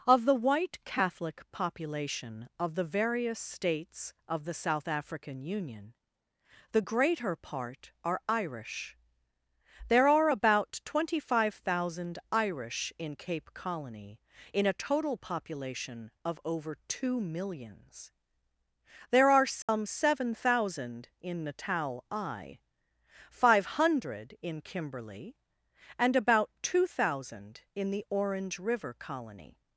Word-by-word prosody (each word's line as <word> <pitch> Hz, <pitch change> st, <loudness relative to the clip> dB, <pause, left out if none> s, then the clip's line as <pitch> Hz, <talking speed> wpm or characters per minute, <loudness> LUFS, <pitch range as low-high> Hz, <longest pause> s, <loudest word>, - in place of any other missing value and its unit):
Of 250 Hz, -2 st, +8 dB
the 280 Hz, -, +7 dB
white 275 Hz, +8 st, +1 dB
Catholic 170 Hz, -4 st, -2 dB
population 150 Hz, -, -5 dB
of 175 Hz, -2 st, -2 dB
the 185 Hz, -, 0 dB
various 230 Hz, +6 st, 0 dB
states 165 Hz, -5 st, -4 dB
of 160 Hz, -2 st, -4 dB
the 170 Hz, -, -4 dB
South 150 Hz, +2 st, -2 dB
African 150 Hz, -3 st, -5 dB
Union, 135 Hz, -, -7 dB, 0.8 s
the 220 Hz, -, +5 dB
greater 235 Hz, -, +2 dB
part 130 Hz, -4 st, -9 dB
are 175 Hz, +2 st, 0 dB
Irish. 160 Hz, -, -3 dB, 0.9 s
There 250 Hz, +3 st, +8 dB
are 310 Hz, +2 st, +7 dB
about 215 Hz, -7 st, +4 dB
twenty 315 Hz, 0 st, -1 dB
five 225 Hz, -3 st, +3 dB
thousand 175 Hz, -2 st, -3 dB
Irish 180 Hz, -, -1 dB
in 150 Hz, -3 st, -6 dB
Cape 165 Hz, -2 st, -7 dB
Colony 115 Hz, -, -8 dB, 0.3 s
in 200 Hz, 0 st, +3 dB
a 190 Hz, -, +1 dB
total 290 Hz, -4 st, 0 dB
population 130 Hz, -, -7 dB
of 170 Hz, -2 st, -4 dB
over 160 Hz, -2 st, -4 dB
two 250 Hz, -2 st, -1 dB
millions. 165 Hz, -, -8 dB, 1.0 s
There 265 Hz, +3 st, +9 dB
are 270 Hz, -1 st, +8 dB
some 215 Hz, -1 st, -1 dB
seven 265 Hz, -6 st, +2 dB
thousand 175 Hz, -, 0 dB
in 175 Hz, -2 st, -6 dB
Natal, 145 Hz, -4 st, -4 dB
I, 210 Hz, 0 st, -6 dB, 0.7 s
five 225 Hz, -6 st, +7 dB
hundred 285 Hz, -, 0 dB
in 160 Hz, -3 st, -6 dB
Kimberley, 145 Hz, -, -9 dB, 0.6 s
and 250 Hz, +2 st, +4 dB
about 230 Hz, -4 st, +5 dB
two 360 Hz, 0 st, +4 dB
thousand 135 Hz, -, -3 dB
in 195 Hz, -1 st, -2 dB
the 200 Hz, +1 st, -3 dB
Orange 195 Hz, -2 st, -1 dB
River 225 Hz, -, -2 dB
Colony. 115 Hz, -, -12 dB
180 Hz, 115 wpm, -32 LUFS, 145-230 Hz, 1.0 s, There